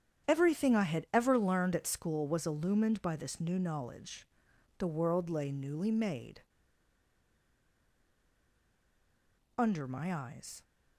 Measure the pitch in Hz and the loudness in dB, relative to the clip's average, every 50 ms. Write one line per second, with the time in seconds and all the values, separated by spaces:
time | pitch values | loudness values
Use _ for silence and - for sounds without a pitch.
0 | _ _ _ _ _ - 311 311 349 349 294 - - 262 233 208 196 156 160 160 | _ _ _ _ _ 2 4 6 6 4 4 4 4 4 4 4 4 2 0 -2
1 | - _ - 233 240 262 262 240 208 185 185 185 180 185 175 - - - - - | -2 _ 2 4 4 6 4 4 4 2 2 2 2 2 0 0 -2 -4 -6 -4
2 | - 170 156 151 151 139 165 160 - 165 151 147 160 185 202 214 220 220 220 196 | -4 -4 -2 -2 0 0 -2 -2 -2 -2 -4 -2 0 2 2 2 2 2 0 0
3 | - 175 160 151 - - - - 165 165 180 190 185 170 156 147 127 117 - - | -2 -4 -4 -4 -6 -10 -6 -4 -2 -2 0 0 0 -2 -2 -4 -6 -8 -10 -14
4 | - - - - - _ _ _ _ _ _ _ _ _ _ _ 190 170 151 156 | -16 -16 -16 -16 -18 _ _ _ _ _ _ _ _ _ _ _ -4 -4 0 0
5 | 170 170 170 180 175 165 165 151 143 143 139 139 135 139 147 156 185 220 220 220 | 2 2 2 2 0 -2 -4 -4 -2 -4 -4 -6 -6 -6 -6 -4 -2 0 0 0
6 | 226 202 151 117 113 113 - - _ _ _ _ _ _ _ _ _ _ _ _ | 0 0 -2 -6 -8 -14 -18 -20 _ _ _ _ _ _ _ _ _ _ _ _
7 | _ _ _ _ _ _ _ _ _ _ _ _ _ _ _ _ _ _ _ _ | _ _ _ _ _ _ _ _ _ _ _ _ _ _ _ _ _ _ _ _
8 | _ _ _ _ _ _ _ _ _ _ _ _ _ _ _ _ _ _ _ _ | _ _ _ _ _ _ _ _ _ _ _ _ _ _ _ _ _ _ _ _
9 | _ _ _ _ _ _ _ _ _ _ _ - 240 220 196 156 139 127 127 131 | _ _ _ _ _ _ _ _ _ _ _ 0 2 2 2 0 -4 -6 -6 -6
10 | 151 185 180 151 131 117 - - - - - - _ _ _ _ _ _ _ | -4 -4 -4 -4 -6 -8 -12 -14 -16 -16 -16 -18 _ _ _ _ _ _ _